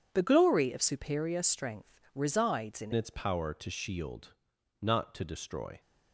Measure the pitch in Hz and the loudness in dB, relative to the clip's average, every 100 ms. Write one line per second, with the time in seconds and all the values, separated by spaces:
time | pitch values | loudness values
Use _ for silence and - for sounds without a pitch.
0 | _ 190 175 294 359 208 131 - - 139 | _ -2 6 6 8 6 2 0 -2 -2
1 | - 147 160 170 175 - 131 107 - _ | -4 -2 -2 -2 -2 -2 -6 -8 -16 _
2 | _ 135 143 202 226 139 110 - 107 117 | _ -4 0 2 2 0 -4 -10 -2 -2
3 | 110 - 101 90 80 76 - - - 87 | -2 -4 -2 0 -2 -4 -8 -8 -6 -4
4 | 73 58 - _ _ _ _ _ 101 113 | -6 -8 -16 _ _ _ _ _ 0 0
5 | - - 82 78 - 76 50 - _ _ | 0 -8 -8 -8 -8 -8 -8 -14 _ _
6 | _ | _